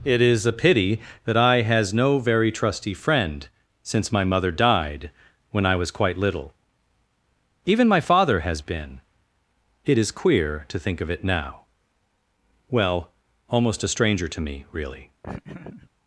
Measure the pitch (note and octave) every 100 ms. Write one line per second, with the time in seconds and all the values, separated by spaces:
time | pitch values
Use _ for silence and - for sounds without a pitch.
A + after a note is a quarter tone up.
0 | C#3+ B2 A#2+ A#2 A2+ - E3 C3+ F#2 A2+
1 | - - - A2 B2 B2 A2 A2+ G2+ A2
2 | C3 C#3 A#2+ A2+ A2+ A2 A2 - G#2+ F#2
3 | - D3 F2+ D2 - _ _ _ - A2+
4 | F#2+ G#2 F#2+ F#2 F#2 D#2+ A#2+ G2+ D2+ C#2+
5 | - _ _ _ _ G#2 F#2+ F#2 F2 -
6 | G2+ F2+ G2+ E2+ C#2+ _ _ _ _ _
7 | _ _ _ _ _ _ - A3 A#3 F#3
8 | - F3 F3+ F#2 E2+ D#2 - E2+ C#2+ C2+
9 | _ _ _ _ _ _ _ _ - B2
10 | G#2+ - F#3+ A#2 D2+ D2+ - F#2+ G2 E2
11 | E2 F2 F#2+ F2 C#2 - _ _ _ _
12 | _ _ _ _ _ _ _ B2 F#2+ F2
13 | E2 _ _ _ _ A#2+ A#2+ G2+ G2 -
14 | A2 G2 E2 - D#2 C#2 - E2 C#2 C2
15 | - _ - - - F3+ - - - _